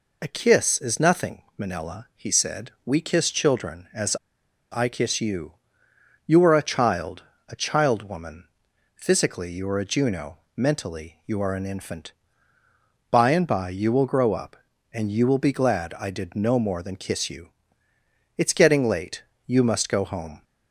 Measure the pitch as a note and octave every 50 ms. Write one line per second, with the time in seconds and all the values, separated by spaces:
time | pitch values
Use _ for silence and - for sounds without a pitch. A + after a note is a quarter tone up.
0 | _ _ _ _ - D3 - - - A#3 A3 C#3+ - - - - - A#2+ A2 -
1 | D3+ - A#2+ - - G2+ - - _ _ _ - G#2+ F#2 F2+ E2+ D#2+ E2 F2 G#2
2 | A#2 _ _ _ - G#2+ F#2 - - - E2 F#2+ A2 - _ _ _ A#2 C3+ D#3+
3 | - - - E3+ D3+ - - - - D3+ C3 A2+ - E2+ D#2 F2 F#2 _ - A2+
4 | G#2 G2 - - _ _ _ _ _ _ _ _ _ _ - A#2+ B2 B2 A#2+ -
5 | B2 A2 - - A#2 G#2+ G2 F2+ D#2 D2+ _ _ _ _ _ _ _ _ _ _
6 | _ _ _ _ _ - D#3 F3 F3+ E3+ D#3 D3+ - - - - B2 A2+ F#2 F2
7 | D#2+ F2 E2+ F2 _ _ _ _ _ - - - - - - D3+ D3+ C#3 A#2 G2
8 | G2+ G2 F#2 E2 E2 D#2+ D#2 E2 F2+ _ _ _ _ _ _ _ _ _ _ _
9 | - - F#3+ - - - - - F2 F2 F2 F#2 F#2+ G2 G2 G2+ G2+ - - C#3+
10 | C#3 B2 F#2+ E2+ D2 C#2+ - _ _ _ _ - A#2 C#3+ D3+ - - F#2 E2 D#2+
11 | D#2 E2 _ _ _ - A2 G2 G2 G2 F#2+ F#2+ G2 G2 G2 F#2+ - - F2 D#2+
12 | - - _ _ _ _ _ _ _ _ _ _ _ _ _ _ _ _ _ _
13 | _ _ - A#2+ A#2 B2+ D3+ F3+ F3+ D3 A#2 F#2+ F#2 F2+ F#2 G2 G#2 A2+ A#2 C3+
14 | C#3 B2 - C3 B2+ A2 F#2 - C#2+ - - _ _ _ _ _ _ _ - A#2
15 | G#2+ G#2 G#2 A2+ A#2+ B2+ C3+ C3 D3+ C#3+ C3 - C3 B2 G#2+ F2 E2 E2 - -
16 | G#2 G2 F#2 - F#2+ F2 - G#2+ G2+ A2+ B2+ B2+ A2+ G#2 F#2 E2+ F2+ G2+ F#2+ -
17 | - - G2+ - - - C#2 D2+ E2+ - _ _ _ _ _ _ _ _ _ _
18 | _ _ _ _ _ _ _ - E3 - - - F3 D3+ D3 C#3+ B2+ A2+ G2 E2+
19 | D#2+ - - - _ _ _ _ _ - B2 C3 B2 A#2 G#2+ - - - - G2+
20 | G2 - G2+ F2+ D#2+ D#2+ D2+ D2+ _ _ _ _ _ _